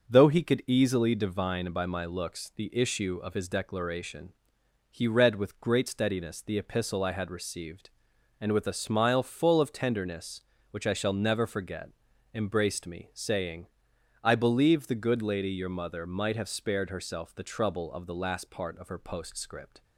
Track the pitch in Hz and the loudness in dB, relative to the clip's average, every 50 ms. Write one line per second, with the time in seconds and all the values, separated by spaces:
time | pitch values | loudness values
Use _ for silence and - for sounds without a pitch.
0 | _ - 113 127 143 151 147 175 156 - 139 120 - - 127 127 135 123 123 120 | _ 8 10 10 10 10 8 2 2 2 0 0 2 2 4 4 6 4 4 2
1 | 117 113 117 104 107 95 90 98 92 92 92 90 90 90 85 90 90 90 87 87 | 4 2 2 2 0 -2 -2 -2 -2 0 0 -2 -4 -4 -4 -4 -2 -2 -2 -4
2 | 85 85 87 92 85 82 - - - - _ - 107 - - 120 123 - - - | -4 -4 -4 -4 -4 -6 -6 -12 -16 -14 _ -8 -8 -4 -2 -2 -2 0 -2 -2
3 | 104 92 90 87 85 95 - 104 90 87 - 98 95 - 101 92 87 87 85 87 | -2 -4 -4 -6 -8 -6 -6 -6 -6 -2 -4 -4 -4 -4 -6 -6 -4 -4 -6 -6
4 | 87 - - 76 80 95 _ _ _ _ _ _ _ _ _ _ _ _ _ - | -8 -10 -14 -14 -16 -18 _ _ _ _ _ _ _ _ _ _ _ _ _ -2
5 | 123 117 110 120 123 120 104 98 101 - - _ - 117 117 123 135 - - - | 0 2 6 8 8 8 6 4 -4 -4 -6 _ 0 2 2 2 2 0 -2 -2
6 | 110 104 98 92 85 78 76 - - - 107 101 - - - 117 113 - - 95 | 0 0 0 -2 -4 -8 -12 -12 -8 -4 -4 -4 -4 -2 -4 -2 -2 -2 -2 -2
7 | 95 92 92 98 92 85 90 87 - - - 95 82 78 82 - _ - _ _ | -2 -2 -2 -4 -6 -6 -8 -10 -10 -10 -10 -10 -10 -12 -12 -16 _ -20 _ _
8 | _ _ _ _ _ _ _ _ 107 104 107 107 - 101 95 - - - 110 107 | _ _ _ _ _ _ _ _ -2 2 2 2 0 0 -6 -6 -4 0 2 4
9 | 113 120 127 131 123 - - - 165 170 170 160 147 135 - - 131 127 117 101 | 4 4 4 2 0 -2 -6 0 4 4 6 4 4 0 -2 -4 -2 -2 -2 -2
10 | 92 90 85 82 - - - - _ _ _ _ _ _ - 104 - 110 98 - | -4 -6 -8 -10 -12 -14 -14 -16 _ _ _ _ _ _ -10 -4 -2 -2 -2 0
11 | - 101 98 98 104 110 110 110 113 - - 110 92 85 85 80 82 80 _ _ | 0 0 2 2 2 2 2 2 0 -2 -2 -8 -6 -6 -10 -10 -10 -14 _ _
12 | _ _ _ _ _ _ - 113 107 98 110 107 104 101 - - - 90 85 87 | _ _ _ _ _ _ -6 -4 -4 0 2 2 2 2 0 -4 -10 -10 -14 -14
13 | 87 - _ - - - 110 98 92 85 82 85 87 _ _ _ _ _ _ _ | -16 -18 _ -10 -2 -2 0 0 0 -4 -6 -10 -14 _ _ _ _ _ _ _
14 | _ _ _ _ - 113 120 113 120 120 120 123 143 156 165 151 135 - 131 110 | _ _ _ _ 2 2 4 4 4 2 4 6 6 4 4 2 2 -4 -6 -2
15 | 104 117 120 120 107 104 101 101 95 98 95 90 92 92 92 87 87 85 82 82 | 0 0 0 0 0 -2 -2 -2 -2 -2 -4 -4 -4 -4 -4 -6 -6 -6 -8 -8
16 | 85 87 90 98 104 107 107 110 104 - - - _ 113 101 98 98 87 95 90 | -8 -6 -4 -2 -2 -2 -2 -4 -6 -6 -8 -6 _ -2 -2 -2 -2 -4 -6 -10
17 | - - 92 82 82 - _ - 90 - - - 113 101 85 90 85 78 - 90 | -8 -8 -8 -10 -10 -10 _ -14 -12 -12 -4 -2 -2 -2 -2 -4 -8 -8 -8 -10
18 | 90 87 85 87 92 92 90 87 - _ - - 90 82 85 90 90 - 95 82 | -8 -8 -6 -4 -2 -4 -4 -6 -8 _ -10 -8 -8 -8 -8 -12 -12 -12 -12 -12
19 | - - - 87 78 - - - - - - 71 67 _ _ - _ _ _ | -10 -10 -10 -10 -10 -10 -12 -12 -12 -12 -14 -16 -16 _ _ -20 _ _ _